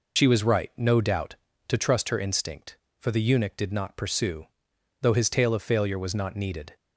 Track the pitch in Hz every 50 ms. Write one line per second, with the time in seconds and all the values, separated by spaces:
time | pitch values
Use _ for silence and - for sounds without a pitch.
0 | _ _ _ - 139 131 123 110 101 117 110 92 80 - _ - 120 117 120 117
1 | 104 104 98 85 76 - - _ _ _ _ _ _ - - 113 - - 131 110
2 | - - 120 104 98 98 95 - - - 76 67 _ - - _ _ _ _ _
3 | - 120 107 110 110 117 131 127 107 95 _ - 104 92 101 104 98 - _ -
4 | - 95 - - 120 98 80 78 76 _ _ _ _ _ _ _ _ _ _ _
5 | - 123 107 120 113 - - - 123 117 113 104 - - 120 107 104 101 98 95
6 | 92 92 104 107 98 95 - 104 101 95 90 82 76 - - _ _ _ _